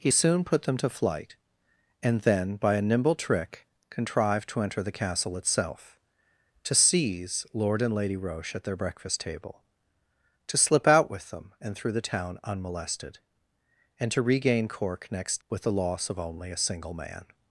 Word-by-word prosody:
He 140 Hz, -, +2 dB
soon 170 Hz, +6 st, +5 dB
put 155 Hz, -3 st, +1 dB
them 135 Hz, -3 st, -1 dB
to -, -, 0 dB
flight, -, -, -4 dB, 0.7 s
and 115 Hz, -3 st, +1 dB
then, 100 Hz, -3 st, +2 dB
by 105 Hz, -1 st, +2 dB
a 100 Hz, -, 0 dB
nimble 120 Hz, +10 st, +3 dB
trick, -, -, -3 dB, 0.2 s
contrived 105 Hz, -3 st, -1 dB
to 115 Hz, -, -3 dB
enter 105 Hz, +1 st, -3 dB
the 105 Hz, -, -7 dB
castle 90 Hz, -2 st, -2 dB
itself, 90 Hz, -, -2 dB, 0.6 s
to -, -, -2 dB
seize 95 Hz, -, +5 dB
Lord 110 Hz, 0 st, 0 dB
and 120 Hz, -3 st, +1 dB
Lady 100 Hz, -2 st, -2 dB
Roche 90 Hz, -4 st, -7 dB
at -, -, -8 dB
their -, -, -5 dB
breakfast -, -, -4 dB
table, -, -, -10 dB, 0.9 s
to -, -, -4 dB
slip 150 Hz, -1 st, +6 dB
out 155 Hz, 0 st, +8 dB
with 100 Hz, -2 st, -11 dB
them -, -, -14 dB
and 100 Hz, -, -9 dB
through 115 Hz, -, -4 dB
the 115 Hz, +1 st, -3 dB
town 90 Hz, -1 st, -6 dB
unmolested, 90 Hz, -4 st, -7 dB, 0.8 s
and 120 Hz, -, -2 dB
to 130 Hz, -, +2 dB
regain 125 Hz, -3 st, +2 dB
Cork 90 Hz, -3 st, -7 dB
next 95 Hz, -1 st, -3 dB
with -, -, -6 dB
the 115 Hz, -, 0 dB
loss 90 Hz, -3 st, -2 dB
of 100 Hz, -, -6 dB
only 85 Hz, +1 st, -9 dB
a 85 Hz, -, -10 dB
single 85 Hz, -4 st, -1 dB
man. 80 Hz, -4 st, -12 dB
105 Hz, 175 wpm, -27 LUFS, 90-120 Hz, 0.9 s, out